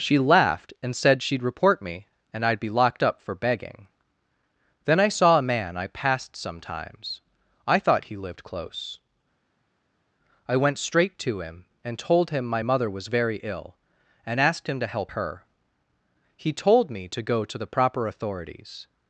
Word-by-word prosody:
She 145 Hz, -, +4 dB
laughed 135 Hz, -1 st, +4 dB
and 125 Hz, 0 st, -5 dB
said 135 Hz, +1 st, +5 dB
she'd 130 Hz, -1 st, -2 dB
report 185 Hz, +10 st, +3 dB
me 90 Hz, +2 st, -11 dB, 0.3 s
and 110 Hz, +1 st, -6 dB
I'd 115 Hz, -2 st, +2 dB
be 110 Hz, -1 st, -6 dB
locked 120 Hz, +1 st, +3 dB
up -, -, +1 dB
for -, -, -8 dB
begging. 120 Hz, 0 st, -4 dB, 1.0 s
Then 155 Hz, +5 st, +5 dB
I 205 Hz, +2 st, +6 dB
saw 175 Hz, -5 st, +6 dB
a 150 Hz, -, +1 dB
man 110 Hz, -9 st, -2 dB
I 90 Hz, +2 st, -4 dB
passed 130 Hz, +3 st, -2 dB
sometimes. 85 Hz, -2 st, -9 dB, 0.5 s
I -, -, +6 dB
thought -, -, +2 dB
he 105 Hz, -, -12 dB
lived 95 Hz, -3 st, -11 dB
close. -, -, -9 dB, 1.5 s
I 125 Hz, -, +2 dB
went 140 Hz, +1 st, +2 dB
straight 180 Hz, +3 st, +1 dB
to 120 Hz, -7 st, -4 dB
him, 85 Hz, +1 st, -12 dB, 0.2 s
and 120 Hz, -1 st, -7 dB
told 170 Hz, +2 st, +2 dB
him 135 Hz, -4 st, -2 dB
my 115 Hz, -1 st, -2 dB
mother 125 Hz, 0 st, +1 dB
was 95 Hz, 0 st, -9 dB
very 115 Hz, -2 st, 0 dB
ill, -, -, -9 dB, 0.5 s
and 115 Hz, +3 st, -2 dB
asked 165 Hz, +4 st, +3 dB
him 135 Hz, -4 st, -4 dB
to 120 Hz, -, -1 dB
help -, -, -6 dB
her. -, -, -7 dB, 0.9 s
He 155 Hz, -, -4 dB
told 225 Hz, +9 st, +4 dB
me 95 Hz, -4 st, -10 dB
to 120 Hz, -, -6 dB
go 110 Hz, -2 st, -1 dB
to -, -, -9 dB
the -, -, -8 dB
proper 130 Hz, -3 st, +1 dB
authorities. 100 Hz, -5 st, -9 dB
120 Hz, 175 wpm, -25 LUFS, 105-140 Hz, 1.5 s, I